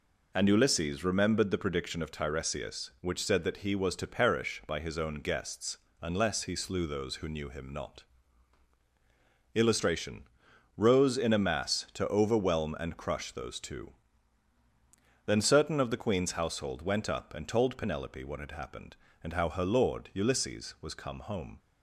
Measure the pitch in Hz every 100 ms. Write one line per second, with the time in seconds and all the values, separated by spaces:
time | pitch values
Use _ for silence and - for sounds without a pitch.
0 | _ _ _ 95 98 104 139 - 76 71
1 | 90 95 104 110 101 101 101 85 - 85
2 | 78 - 78 78 - 73 53 - - _
3 | 90 90 - 95 87 - 101 101 92 -
4 | 90 - 120 73 - - - 76 80 78
5 | 78 76 82 76 - - - - _ _
6 | 82 90 110 - - 85 - 92 80 71
7 | 65 - 80 78 71 69 65 71 67 -
8 | _ _ _ _ _ _ _ _ _ _
9 | _ _ _ _ _ 107 113 107 101 98
10 | - 57 - _ _ - _ - 110 131
11 | 139 120 117 107 95 73 64 - - -
12 | 95 104 107 113 92 82 78 78 85 -
13 | - 76 - - 62 - - 67 - -
14 | _ _ _ _ _ _ _ _ _ _
15 | _ _ - 107 - 143 151 151 123 123
16 | - 92 90 - 82 - 71 64 85 104
17 | - 67 - - 73 113 127 - 110 73
18 | 65 69 65 71 71 - 71 53 50 -
19 | _ _ 85 82 85 95 92 123 95 60
20 | - 95 110 131 - 57 - - 80 -
21 | 71 67 82 101 62 53 _ _